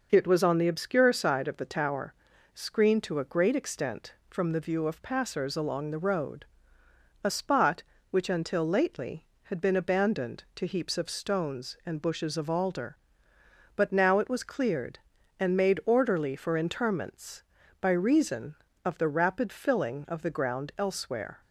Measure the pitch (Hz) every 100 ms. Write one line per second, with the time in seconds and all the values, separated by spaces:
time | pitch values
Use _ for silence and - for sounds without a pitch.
0 | _ 196 175 180 180 170 170 165 - 254
1 | 254 240 170 135 135 - 131 170 147 139
2 | 151 _ _ _ _ - - - 214 220
3 | - 147 131 170 185 269 - - 139 104
4 | - - _ - 170 160 156 160 156 -
5 | - 262 247 156 135 156 151 131 151 156
6 | 190 185 139 147 - _ _ _ _ _
7 | _ _ 202 - - 277 156 170 - _
8 | _ 190 180 175 165 175 160 196 349 -
9 | 123 160 _ _ - 180 196 185 180 185
10 | 202 202 120 117 _ - 185 180 156 -
11 | 165 - - 196 156 135 127 - - 156
12 | 170 160 160 156 151 165 190 180 120 -
13 | _ _ _ _ _ _ _ - 202 190
14 | 185 196 - 254 - - 247 151 - -
15 | _ _ _ _ 185 185 190 190 - 240
16 | 240 175 147 135 - 165 170 - 233 180
17 | 98 _ - - _ _ _ _ 190 180
18 | 202 311 - 117 120 151 _ _ 185 165
19 | 160 147 175 190 220 - - 240 123 139
20 | 147 165 165 156 131 127 143 - 196 -
21 | - 120 - - _